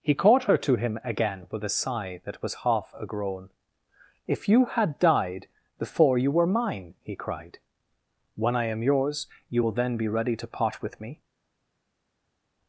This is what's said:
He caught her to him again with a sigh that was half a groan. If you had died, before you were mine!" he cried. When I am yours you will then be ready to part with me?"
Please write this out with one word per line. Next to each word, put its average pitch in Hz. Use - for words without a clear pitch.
He 147
caught 240
her 185
to 135
him 110
again 104
with 107
a 104
sigh 101
that -
was -
half 113
a 110
groan. 98
If -
you 240
had 196
died, 101
before 131
you 131
were 170
mine!" 180
he 104
cried. 85
When 117
I 120
am 110
yours 139
you 120
will 113
then 120
be 110
ready 113
to 113
part -
with -
me?" 117